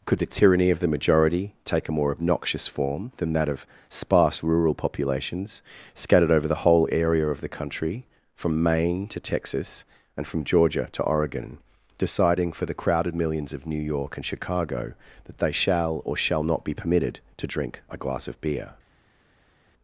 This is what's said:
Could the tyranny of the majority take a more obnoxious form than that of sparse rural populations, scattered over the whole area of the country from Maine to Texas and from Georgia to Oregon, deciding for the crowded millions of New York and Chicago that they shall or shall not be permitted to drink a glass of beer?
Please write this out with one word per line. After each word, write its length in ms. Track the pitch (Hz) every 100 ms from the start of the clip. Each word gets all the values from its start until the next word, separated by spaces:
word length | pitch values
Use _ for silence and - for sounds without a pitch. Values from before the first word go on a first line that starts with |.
Could 140 | - 92
the 60 |
tyranny 440 | 87 - 101 90 92
of 100 | 85
the 80 | 87
majority 640 | 76 - 80 80 87 101 _
take 240 | - 82 -
a 40 |
more 200 | 78 71
obnoxious 560 | 67 85 80 - 78 -
form 440 | - 69 73 110 -
than 160 | 82
that 160 | 80 73
of 160 | 69 - - _
sparse 540 | - - 92 78 -
rural 300 | 80 82 82
populations, 880 | 73 76 - 69 67 - 90 101 - - - -
scattered 380 | - - 92 80
over 160 | 80 76
the 160 | 76
whole 260 | 87 85 80
area 360 | 76 82 82 76
of 140 | 71
the 80 | 80
country 560 | - 73 - 82 110 - _ _
from 260 | - 85 80
Maine 460 | 82 82 85 90 104
to 120 | -
Texas 680 | - - - - - - - _ _ -
and 100 | 76
from 160 | 82
Georgia 460 | 71 87 82 71 60
to 100 | -
Oregon, 560 | - 78 76 67 55 - _ _ _ -
deciding 540 | 90 - 90 87 87
for 140 | -
the 80 | 80
crowded 420 | - - 82 85
millions 380 | 82 80 80 71
of 140 | 71 78
New 140 | 76
York 360 | 76 73 67 -
and 80 |
Chicago 680 | - - - 90 78 65 57 - - -
that 120 | - -
they 140 | 82
shall 500 | 73 - 87 82 80
or 140 | - 73
shall 260 | - 80
not 220 | 76 82
be 80 | -
permitted 460 | 73 85 87 67 - _ -
to 100 | -
drink 360 | 80 64 - _
a 80 | -
glass 300 | 69 64 -
of 140 | -
beer? 320 | 78 69 50 - _ _ _ _ _ _ _ _ _ _